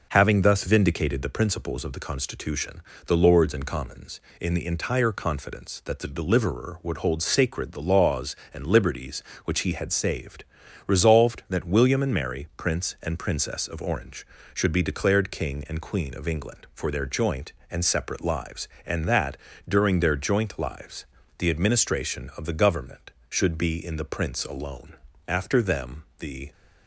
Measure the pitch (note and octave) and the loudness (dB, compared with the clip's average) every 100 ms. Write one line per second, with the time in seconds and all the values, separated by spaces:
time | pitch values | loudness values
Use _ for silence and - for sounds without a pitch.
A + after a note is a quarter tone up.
0 | _ G2+ G2 G#2 G2 G2+ - G#2+ F2+ - | _ 4 6 6 6 4 4 4 4 2
1 | D2+ C2+ C2+ - A2 - C#2+ B1+ D2+ C2+ | -2 -2 -6 -2 0 0 -4 -6 -6 -8
2 | - C#2 - - - D2 - E2+ - - | -8 -6 -6 -8 -6 -4 -6 -12 -18 -20
3 | - E2+ F2 F2 D#2 C#2+ C#2 D#2+ A#1+ - | 0 6 8 8 6 0 -4 -6 -6 -12
4 | - - _ - E2+ E2+ E2+ E2 - B2+ | -16 -18 _ -8 -2 -2 -2 -4 0 2
5 | A#2 G2+ - C#2+ - - - - - C#2 | 0 0 -4 -4 -8 -12 -14 -12 -8 -6
6 | D2 C#2+ D#2+ A#2 G#2 A#1+ C2 - E2+ E2 | -6 -4 2 2 2 -4 -10 -8 -8 -2
7 | F2+ D#2+ - - C3 - B1+ - D#2+ G2 | -2 0 0 2 2 0 -6 -4 2 6
8 | E2 C2 C2 - - - C#2 A2+ F#2 B1+ | 6 2 -6 -12 -14 -10 4 4 4 -2
9 | C2 - - - - D#2 F#2 E2 E2 - | -10 -12 -14 -10 -6 -2 -2 -4 -4 -2
10 | G2 C2+ - - - _ - - - F#2+ | -2 -2 -8 -18 -20 _ -20 -12 2 6
11 | A2 A2+ A#2 - _ F2+ F2 G2+ B2+ C3+ | 8 8 6 0 _ -4 2 4 4 4
12 | C#3 G2 B1+ C2 D2 - F2 E2 - - | 0 -2 -2 -8 -12 -4 -2 -2 -4 -6
13 | - E2 - D2+ - - - - F2+ C2+ | -6 -4 -4 -2 -4 -6 -8 -6 -4 -6
14 | A#1 - - - - - F#2 E2+ E2 - | -6 -16 -18 -20 -12 -2 0 2 0 0
15 | G2 G2 G2 - D#2 C#2 D2 D#2+ - G2+ | 4 4 2 -4 -4 -4 -6 -8 -4 -4
16 | C#2+ B1+ D2+ D#2 - - - - D#2 C#2+ | -4 -6 -4 -4 -6 -14 -20 -6 -4 -4
17 | C2+ - A2+ C#2 D#2 - - E2+ F2 - | -4 0 0 -2 -8 -18 -8 -4 -2 -2
18 | - - E2+ D2+ - - - - - E2+ | -4 -6 -2 -4 -6 -12 -14 -16 -6 -4
19 | D#2+ A#2 C#2 - - - - G2+ G#2 F#2 | 0 0 0 -8 -20 -20 0 2 4 2
20 | E2 C#2+ C#2+ G#2 A2 - C#2 - - - | 2 0 0 -2 -2 -4 -6 -6 -16 -16
21 | - _ _ - F2 D#2 G2 A#2+ - D2+ | -18 _ _ -4 -2 2 2 2 0 -2
22 | B1+ - C2 - E2 D#2+ G#2 E2+ B1 - | -2 -8 -10 -8 -6 4 4 2 -8 -16
23 | - _ _ - F#2 D#2+ F2 E2 F2+ D#2+ | -20 _ _ 0 0 2 0 -2 -4 -6
24 | D2 - D#2 B1 - C2+ C#2+ B1+ C#2 - | -6 -4 -4 -4 -8 -6 -8 -10 -14 -20
25 | - - - F#2 - B2+ G2+ C#2+ B1 C2+ | -20 -20 -4 -4 2 2 2 -2 -4 -12
26 | - _ D#2 C2+ C2+ _ _ _ | -16 _ -10 -8 -12 _ _ _